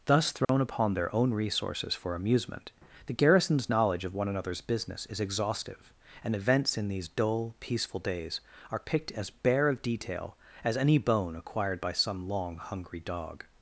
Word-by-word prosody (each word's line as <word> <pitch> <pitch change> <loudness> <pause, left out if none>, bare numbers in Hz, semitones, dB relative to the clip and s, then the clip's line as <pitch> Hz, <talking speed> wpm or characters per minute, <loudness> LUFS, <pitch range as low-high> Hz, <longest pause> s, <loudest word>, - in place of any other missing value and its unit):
Thus 145 +3 +6
thrown 130 +1 +2
upon 110 -5 +1
their 85 +1 -1
own 120 +3 +4
resources 105 -2 -1
for 90 -1 -5
amusement, 110 +7 0 0.4
the - - -4
garrison's 155 -1 +6
knowledge 110 -6 +3
of 95 0 -6
one 100 0 -1
another's 95 -2 -4
business 115 -1 -3
is - - -7
exhaustive, 100 0 -3 0.3
and 115 -2 -1
events 130 +6 +3
in 105 -2 -2
these 95 -4 -5
dull, 115 +5 -1
peaceful 120 -2 -3
days 85 -4 -4 0.3
are - - -3
picked 155 -1 -2
as 105 -3 -6
bare 135 +4 +3
of 135 -4 0
detail 115 -2 -5 0.3
as 115 +2 +1
any 150 +3 +6
bone 105 - +1
acquired 95 +1 -3
by 90 - -3
some 90 0 +1
long 90 -4 -4
hungry 90 -2 -9
dog. 85 -1 -8
110 Hz, 170 wpm, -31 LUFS, 95-125 Hz, 0.4 s, Thus